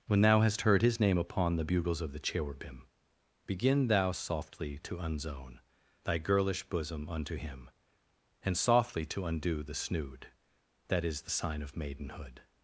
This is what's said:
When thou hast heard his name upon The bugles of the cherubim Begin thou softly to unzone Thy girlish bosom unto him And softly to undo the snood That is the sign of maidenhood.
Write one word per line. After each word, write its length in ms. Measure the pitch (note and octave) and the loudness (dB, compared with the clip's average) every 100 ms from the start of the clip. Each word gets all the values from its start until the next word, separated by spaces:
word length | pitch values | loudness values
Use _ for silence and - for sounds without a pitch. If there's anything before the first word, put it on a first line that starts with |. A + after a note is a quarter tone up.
| - | 4
When 140 | G2+ | 6
thou 200 | G#2+ A2 | 8 8
hast 200 | A2 G#2 | 6 2
heard 200 | A2 G2 | 4 6
his 180 | A#2+ A2+ | 4 4
name 180 | G2+ F2+ | 4 4
upon 380 | E2+ - F2 | 0 0 2
The 100 | E2 | 0
bugles 380 | D#2+ F2+ E2+ D2+ | 0 0 0 -2
of 100 | D2+ | -4
the 80 | D2+ | -6
cherubim 680 | - F2+ D2 C#2 - B1+ - _ _ _ _ _ - | -4 -4 -4 -8 -12 -14 -18 _ _ _ _ _ -8
Begin 420 | F#2 B2 C#3 B2+ | -2 2 2 4
thou 240 | G2+ F#2 | 4 2
softly 680 | F2 - D#2+ - - D2+ C#2+ | -2 -4 -4 -4 -8 -8 -6
to 180 | - F2 | -8 -6
unzone 600 | E2+ D2+ D2 C2+ C2 B1 _ _ _ _ | -4 -4 -4 -8 -12 -18 _ _ _ _
Thy 140 | - E2+ | -2 -2
girlish 460 | D#2 G2 G2 F#2 | 2 2 2 -2
bosom 460 | - E2+ D2+ D#2 D2+ | -4 -4 -4 -6 -4
unto 260 | D#2+ D2+ | -6 -4
him 340 | D#2 D2+ C2+ B1 _ _ _ _ _ _ _ | -6 -6 -10 -16 _ _ _ _ _ _ _
And 140 | G2 F#2 | -2 0
softly 480 | - A#2+ A#2 E2+ D#2 | 4 4 4 -4 -4
to 180 | - | -4
undo 380 | F2 D#2+ E2+ D#2 | -2 -2 0 -2
the 100 | D2 | -4
snood 540 | C#2+ - E2+ C#2 C2 - _ _ _ _ _ - | -8 -4 -4 -4 -10 -20 _ _ _ _ _ -4
That 160 | F2+ | -2
is 180 | E2+ D2+ | -2 -4
the 80 | - | -6
sign 320 | - E2+ D2+ | -4 -4 -4
of 140 | D2 | -6
maidenhood. 680 | E2 D2 C#2 C2+ C#2 C#2 B1+ _ _ | -6 -6 -6 -10 -10 -12 -14 _ _